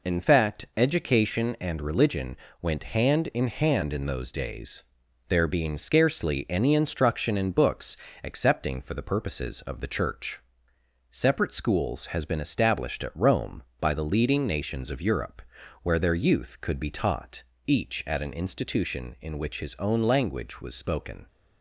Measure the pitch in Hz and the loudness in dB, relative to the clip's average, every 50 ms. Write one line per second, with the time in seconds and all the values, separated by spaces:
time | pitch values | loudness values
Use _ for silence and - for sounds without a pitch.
0 | _ 92 87 87 - - 147 131 110 104 - - - _ _ 110 120 139 170 175 | _ 0 -2 0 6 6 6 6 6 2 -2 -6 -16 _ _ 0 2 2 2 -2
1 | - - 131 113 110 - - 113 117 117 - - 90 90 82 73 73 73 78 95 | 0 2 4 4 4 2 0 -2 -2 -2 -2 -4 -4 -4 -2 -2 -2 -2 4 4
2 | 147 147 - 78 65 62 62 - - - - _ - 85 78 76 - - - 110 | 4 4 4 -2 -4 -6 -8 -12 -16 -20 -16 _ -2 -2 -2 -2 -4 -2 0 2
3 | 117 135 147 160 160 - - 117 131 120 - - 151 160 139 104 76 73 73 71 | 4 4 2 2 0 -2 -2 -2 -2 -2 0 0 2 2 2 2 0 -2 -2 -2
4 | 69 69 67 64 65 - - 69 64 58 52 55 55 - - - _ _ _ _ | -2 -2 -2 -4 -4 -6 -6 -6 -6 -6 -8 -6 -4 -4 -4 -4 _ _ _ _
5 | _ _ _ _ _ _ 95 85 85 78 - 87 80 78 76 73 - - - 160 | _ _ _ _ _ _ 4 4 4 4 2 0 0 0 -2 -2 0 2 4 4
6 | 160 156 - - - 80 73 67 - - 87 90 113 139 151 151 156 - - - | 4 4 2 0 0 0 0 0 -2 -2 0 2 4 4 4 4 2 0 2 2
7 | 131 120 - - - - 104 101 95 95 87 - 151 98 - - - - - - | 2 2 2 2 -2 0 0 2 0 2 4 4 4 4 2 0 -4 -4 -4 -4
8 | - - - - - 71 - - - 127 147 - - 73 65 64 - - 69 67 | -10 -20 -16 -12 -12 -6 -4 2 2 2 2 2 -2 -4 -4 -4 -6 -6 -8 -8
9 | - - 98 107 - - - - 65 57 52 - - - 65 55 - - - - | -4 -2 -2 -2 -2 -2 -4 -2 -2 -2 -4 -6 -6 -6 -6 -6 -6 -6 -2 0
10 | 92 65 - _ - - - - _ _ _ _ _ _ _ _ _ _ _ _ | 0 -2 -2 _ -8 -8 -8 -10 _ _ _ _ _ _ _ _ _ _ _ _
11 | _ _ - - - 127 139 - 208 - - - - 120 101 87 71 60 60 - | _ _ -6 2 2 2 2 2 0 0 0 0 2 2 2 2 2 -2 -4 -6
12 | - - - 87 78 - 85 76 73 - - - 113 113 107 - 64 64 - - | -6 -4 -4 -4 -2 -2 -2 -2 -2 -2 0 2 2 2 2 0 -2 -6 -6 -8
13 | - - - 76 98 135 123 76 55 50 50 50 - _ _ _ - 76 76 76 | -8 -8 -2 2 2 4 4 2 0 -6 -10 -14 -16 _ _ _ 0 0 0 0
14 | 78 76 90 110 117 123 139 143 143 107 80 76 73 - - 67 64 65 69 65 | 0 0 2 2 2 2 2 0 0 0 -2 -2 -4 -4 -6 -6 -6 -6 -6 -2
15 | 76 104 107 73 52 - - - - - - - - - - - - 87 82 82 | 0 0 0 0 -2 -6 -10 -18 -20 -20 -20 -20 -20 -20 -20 -6 0 2 2 4
16 | 82 87 85 85 110 95 95 71 - - - - - - 76 67 - 73 - - | 4 2 2 4 4 4 2 2 0 -8 -14 -8 -4 -4 -2 -2 -4 -6 -4 -2
17 | - 104 78 - - - - - - _ _ _ _ - 147 113 - - - - | 0 0 0 -2 -6 -12 -14 -14 -14 _ _ _ _ 0 0 0 0 -4 -8 -8
18 | - - 78 71 73 69 64 80 87 87 - - 123 - - 110 87 - - 67 | -4 -4 -4 -2 -4 -4 -4 -4 -4 -4 -2 -4 -4 -2 0 -2 0 0 -4 -6
19 | 62 62 62 - - 80 78 73 78 73 - - 78 71 - - 98 104 113 113 | -8 -10 -12 -12 -10 -8 -6 -4 -4 -4 -4 -6 -8 -8 -6 -4 -2 0 0 2
20 | 113 110 127 139 131 87 67 62 55 - - - - 64 - - - - 82 73 | 2 2 2 2 2 0 -2 -6 -8 -8 -12 -12 -8 -6 -6 -4 -2 -2 -4 -4
21 | - - 52 - - _ _ _ _ _ _ _ | -4 -8 -14 -14 -16 _ _ _ _ _ _ _